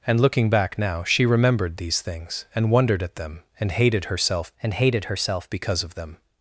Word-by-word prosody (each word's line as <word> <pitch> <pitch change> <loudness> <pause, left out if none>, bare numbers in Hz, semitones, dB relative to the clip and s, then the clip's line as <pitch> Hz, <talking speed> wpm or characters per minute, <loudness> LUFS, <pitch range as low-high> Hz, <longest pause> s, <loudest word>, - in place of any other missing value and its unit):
And 115 -2 +2
looking 125 -3 +3
back 105 -3 +1
now 90 -5 -3
she 125 +7 +4
remembered 120 -8 +2
these 85 -2 -1
things, 85 -1 -8
and 110 0 +1
wondered 115 -6 +3
at 90 - -9
them, 80 +1 -11 0.2
and 105 -3 -2
hated 115 -3 +2
herself 90 -1 -1
and 110 -2 -3
hated 120 -3 +2
herself 95 -1 -3
because 100 -3 -2
of 85 +1 -14
them. 85 -1 -12
100 Hz, 195 wpm, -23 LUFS, 85-115 Hz, 0.2 s, she